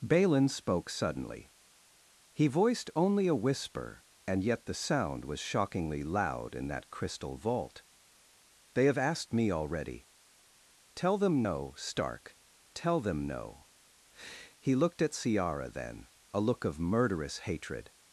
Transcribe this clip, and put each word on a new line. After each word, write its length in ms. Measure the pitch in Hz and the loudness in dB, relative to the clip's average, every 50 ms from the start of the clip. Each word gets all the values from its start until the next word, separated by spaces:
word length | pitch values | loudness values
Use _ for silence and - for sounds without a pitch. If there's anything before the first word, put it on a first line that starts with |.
| - | 2
Balin 440 | 101 151 175 196 190 151 135 135 | 4 4 4 6 6 6 6 6
spoke 420 | 135 - - - - 95 87 - - | 4 2 -2 0 0 0 0 0 -4
suddenly. 600 | - - 117 85 69 65 64 55 58 57 57 - - - - - _ - - _ _ _ _ _ - - - - - | -4 -2 -2 -2 -2 -4 -6 -8 -10 -12 -14 -18 -20 -20 -20 -20 _ -20 -20 _ _ _ _ _ -20 -20 -20 -14 0
He 140 | - 151 | 2 2
voiced 420 | 143 120 160 208 240 240 - - - - | 2 4 4 4 4 2 0 -4 -4 2
only 320 | 156 175 196 202 202 196 | 2 4 4 4 2 4
a 80 | 180 156 | 2 2
whisper, 680 | 113 98 131 135 - - - - 67 60 57 53 - - - - - - | 2 2 0 0 0 -4 -8 -8 -8 -8 -8 -12 -16 -20 -20 -20 -10 -4
and 180 | - 95 95 95 | 0 0 2 2
yet 220 | 117 117 - - | 2 0 0 -2
the 80 | - 90 | -8 -6
sound 520 | - - - 165 139 107 76 69 58 62 | -6 -2 0 0 0 2 0 -2 -4 -6
was 140 | 67 73 - | -6 -6 -6
shockingly 640 | - - - 113 98 - - 95 82 78 76 71 | -6 -2 0 0 0 0 -2 -4 -2 -2 -2 -4
loud 540 | 71 78 87 104 98 78 64 60 58 58 60 | -4 -2 0 0 0 0 -2 -4 -6 -8 -8
in 140 | 62 65 71 | -6 -6 -4
that 200 | 69 64 - - | -6 -6 -8 -12
crystal 480 | - - - 92 - - - 69 67 | -8 -8 -6 -6 -6 -8 -8 -8 -10
vault. 460 | 65 - 110 123 117 73 60 - - - _ - _ _ _ _ _ _ _ _ _ _ _ _ - _ _ _ | -4 -2 -2 -2 -2 -4 -8 -12 -20 -20 _ -20 _ _ _ _ _ _ _ _ _ _ _ _ -20 _ _ _
"They 120 | 127 131 | 4 4
have 120 | 143 127 | 4 4
asked 340 | 139 127 147 165 - - - | 4 2 0 0 -2 -4 -2
me 200 | - 117 113 104 | 0 2 2 2
already. 560 | 90 78 76 71 78 78 73 64 62 58 - _ _ _ _ _ _ _ _ _ _ _ - - - _ _ _ _ | 2 0 0 -2 -2 -4 -4 -6 -8 -12 -16 _ _ _ _ _ _ _ _ _ _ _ -20 -20 -20 _ _ _ _
Tell 240 | - - 180 202 202 | -2 0 0 2 4
them 240 | 202 190 156 135 | 4 4 4 4
no, 320 | 113 101 82 69 69 67 69 | 4 2 0 0 -4 -6 -10
Stark! 640 | - - - - - 85 65 58 60 - - - - _ - _ _ _ _ _ | -10 -12 -6 -4 -2 -2 -2 -6 -10 -14 -20 -20 -20 _ -20 _ _ _ _ _
Tell 280 | - - 170 170 165 | -4 0 2 2 2
them 260 | 110 104 82 76 71 | 2 0 0 0 -2
no!" 380 | 71 67 60 55 53 55 - - - _ _ _ _ _ _ _ - - - - - - - - - - | -2 -4 -6 -8 -10 -14 -18 -20 -20 _ _ _ _ _ _ _ -20 -20 -18 -16 -16 -16 -16 -18 -20 -20
He 160 | _ - 139 131 | _ 0 2 4
looked 280 | 131 160 - - - | 4 4 2 2 0
at 180 | - 139 - - | 0 0 0 -2
Ciara 500 | - 127 110 101 90 87 76 71 65 60 | 0 2 2 2 2 0 0 -2 -6 -6
then, 380 | - 65 62 58 58 57 53 - _ - - - - | -8 -8 -8 -8 -10 -12 -14 -18 _ -20 -18 -4 -2
a 60 | 101 | 0
look 240 | 104 117 120 - - | 2 2 0 0 -2
of 160 | 98 76 76 | -4 -2 0
murderous 600 | 85 85 104 113 123 117 98 80 73 71 - - | 0 2 4 4 4 2 2 -2 -2 -6 -6 -8
hatred. 520 | - 104 85 76 - - 73 57 - - - - _ _ | -4 -4 -4 -4 -4 -8 -10 -10 -10 -14 -20 -20 _ _